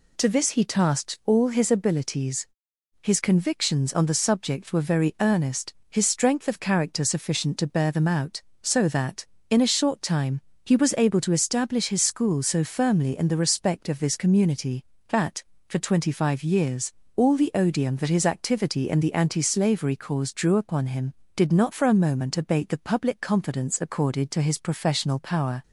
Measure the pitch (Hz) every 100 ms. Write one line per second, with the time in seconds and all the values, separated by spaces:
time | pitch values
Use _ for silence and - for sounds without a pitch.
0 | _ - 226 254 294 - 196 196 170 143
1 | - - - 220 247 233 233 220 208 156
2 | 135 139 135 131 - _ _ _ _ _
3 | - 196 - 185 190 320 - 147 135 170
4 | 160 156 - 185 - 139 - 170 156 165
5 | 156 - 214 202 135 135 - - _ 220
6 | 208 - 247 285 - 226 196 190 156 -
7 | 143 165 - 156 147 139 151 165 156 156
8 | 160 170 139 - - - - 262 175 139
9 | 131 - - - _ 226 240 - 285 -
10 | - 160 135 139 - - - 247 277 -
11 | 226 190 - 170 - 240 247 247 - 190
12 | - - 233 147 135 170 151 - 254 196
13 | 135 131 165 160 165 - 190 170 - 143
14 | 147 - 185 196 185 143 135 127 _ -
15 | _ 226 165 - _ - _ 175 - 180
16 | 156 143 151 139 156 190 143 127 - -
17 | - - 254 285 294 - 180 156 135 135
18 | 147 175 175 170 - 247 185 139 131 156
19 | 156 - 165 170 151 196 202 214 139 135
20 | - 139 139 - 165 202 214 151 131 131
21 | 131 - - - 165 165 233 - 262 208
22 | 165 135 131 165 156 156 151 156 - 226
23 | 240 - - 208 175 139 131 - 165 -
24 | 139 135 139 - 151 151 - 156 165 143
25 | 147 135 - 160 135 127 _